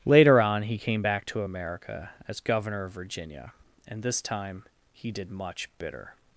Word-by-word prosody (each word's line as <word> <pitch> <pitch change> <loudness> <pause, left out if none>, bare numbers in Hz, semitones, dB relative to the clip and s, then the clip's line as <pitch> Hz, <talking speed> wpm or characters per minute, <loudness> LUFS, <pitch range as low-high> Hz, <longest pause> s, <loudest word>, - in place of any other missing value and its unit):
Later 145 -4 +10
on 105 -1 +1
he 110 +1 -4
came 110 0 -2
back 100 -1 0
to 110 - -4
America 90 -3 -8 0.2
as - - -7
Governor 110 -4 -2
of 95 - -13
Virginia, 85 -7 -11 0.3
and 110 0 -11
this 125 0 0
time 100 -3 -7 0.3
he 115 - -9
did 100 -3 -9
much 95 0 -8
bitter. - - -11
105 Hz, 170 wpm, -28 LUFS, 95-110 Hz, 0.3 s, Later